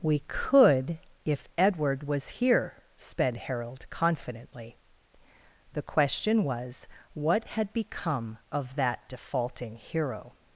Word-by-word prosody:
"We 155 -2 +2
could 165 - +6 0.3
if 150 -3 -1
Edward 150 -7 +2
was 145 -2 0
here," 245 0 +2 0.2
sped 125 -2 -1
Harold, 120 0 -6
confidently. 120 -8 -3 1.0
The - - -3
question 215 +9 +3
was, 125 -2 -3 0.3
What 165 +9 +1
had 215 -2 -3
become 145 - -3
of 135 -3 -4
that 130 -4 -1
defaulting 125 -2 -5
hero? 145 +4 -4
140 Hz, 110 wpm, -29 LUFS, 125-165 Hz, 1.0 s, could